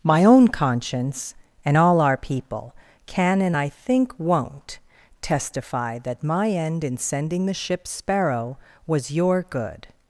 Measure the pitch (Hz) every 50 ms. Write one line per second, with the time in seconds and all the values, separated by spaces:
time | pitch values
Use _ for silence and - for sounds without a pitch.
0 | _ 160 156 160 185 214 247 262 247 220 - - 151 135 120 120 - - - 123
1 | 123 139 139 - - - - - _ _ _ - _ 147 143 156 165 175 175 170
2 | 151 139 269 262 - - 139 127 - _ 107 107 110 120 _ - - _ _ _
3 | _ - - - 180 165 190 196 196 185 160 147 143 143 - - - - 254 262
4 | 262 247 - - 160 170 180 156 123 - 139 139 _ - - - _ _ _ _
5 | _ _ - _ - - 160 139 - - - 135 - - - 127 120 117 113 120
6 | 120 127 123 - - 151 160 185 208 220 202 170 160 160 160 165 156 135 123 123
7 | - - 147 139 147 160 175 180 185 196 190 - - - 180 180 _ - - -
8 | _ - 196 196 190 151 127 117 117 120 139 - - - - _ _ - 160 147
9 | 127 - 143 165 175 185 185 185 175 _ - 131 113 92 73 - - - _ _
10 | _